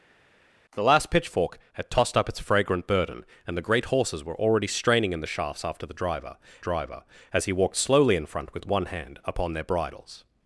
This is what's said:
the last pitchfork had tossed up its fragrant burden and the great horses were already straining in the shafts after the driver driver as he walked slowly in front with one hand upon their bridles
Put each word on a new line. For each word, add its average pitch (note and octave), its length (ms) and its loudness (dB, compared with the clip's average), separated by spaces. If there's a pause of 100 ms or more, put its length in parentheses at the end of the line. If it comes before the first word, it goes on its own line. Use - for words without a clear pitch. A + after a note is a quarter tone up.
(720)
the G#2 100 -2
last C#3+ 260 4
pitchfork - 480 0 (160)
had - 180 -8
tossed - 260 2
up G#2+ 100 2
its - 120 -8
fragrant G2 480 0
burden D#2+ 380 0 (220)
and F2 100 -4
the F2 40 -2
great A2 240 0
horses A#2 380 -2
were D#2+ 140 -8
already G#2+ 300 2
straining A2+ 460 2
in D#2+ 80 -4
the D#2 60 -6
shafts - 380 -6
after D#2+ 220 -6
the D#2+ 60 -14
driver D#2 440 -6 (220)
driver D2 460 -6 (280)
as - 140 2
he G2 60 -2
walked F#2 260 2
slowly C3 380 6
in D2+ 100 -4
front - 280 -8
with - 120 -10
one F#2+ 200 0
hand D#2+ 380 -12
upon F2 300 -2
their D#2 100 -4
bridles - 600 -4 (220)